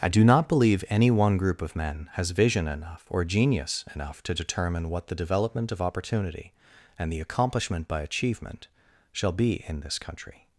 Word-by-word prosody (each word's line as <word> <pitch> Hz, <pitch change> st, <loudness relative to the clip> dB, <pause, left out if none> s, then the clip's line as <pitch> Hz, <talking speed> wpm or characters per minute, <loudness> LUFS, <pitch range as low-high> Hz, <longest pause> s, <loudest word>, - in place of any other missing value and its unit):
I 95 Hz, -, +3 dB
do 105 Hz, +5 st, +6 dB
not 125 Hz, +8 st, +8 dB
believe 115 Hz, -, +5 dB
any 115 Hz, +4 st, +5 dB
one 105 Hz, -3 st, +4 dB
group 95 Hz, -1 st, -1 dB
of 80 Hz, -1 st, -7 dB
men 75 Hz, 0 st, -6 dB
has 90 Hz, -1 st, -2 dB
vision 105 Hz, -2 st, +3 dB
enough 80 Hz, +3 st, -9 dB
or 90 Hz, -, -1 dB
genius 110 Hz, +7 st, +1 dB
enough 75 Hz, +2 st, -10 dB
to 90 Hz, -, -3 dB
determine 85 Hz, 0 st, -3 dB
what 85 Hz, +1 st, -6 dB
the -, -, -5 dB
development 105 Hz, +7 st, -2 dB
of 100 Hz, -5 st, -5 dB
opportunity 90 Hz, +1 st, -4 dB, 0.4 s
and 80 Hz, -2 st, -4 dB
the 80 Hz, -, -5 dB
accomplishment 110 Hz, -3 st, -1 dB
by 80 Hz, -2 st, -4 dB
achievement 110 Hz, +10 st, -4 dB, 0.4 s
shall 100 Hz, -3 st, -1 dB
be 115 Hz, +1 st, 0 dB
in 75 Hz, -2 st, -7 dB
this -, -, -3 dB
country. -, -, -15 dB
90 Hz, 180 wpm, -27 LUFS, 80-110 Hz, 0.4 s, not